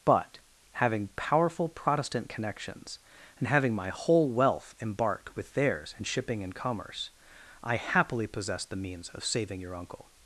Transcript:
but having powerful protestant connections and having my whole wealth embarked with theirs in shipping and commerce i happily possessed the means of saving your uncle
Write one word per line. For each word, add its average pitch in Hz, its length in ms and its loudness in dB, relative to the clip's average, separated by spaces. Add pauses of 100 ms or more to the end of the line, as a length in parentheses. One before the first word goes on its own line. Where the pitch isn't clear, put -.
but 107 340 4 (340)
having 110 420 0
powerful 165 540 2
protestant 143 600 -2
connections - 720 -8 (400)
and 131 80 0
having 135 260 4
my 95 160 -2
whole 165 400 6
wealth 117 520 2
embarked 107 540 -2
with - 180 -8
theirs 101 440 0
in 107 60 -6
shipping 113 400 -2
and 92 100 -8
commerce - 560 -6 (540)
i 117 140 0
happily 120 500 2
possessed 98 420 -6
the 104 60 -8
means 92 340 -8
of - 160 -12
saving 101 340 -2
your 90 160 -8
uncle - 360 -14 (140)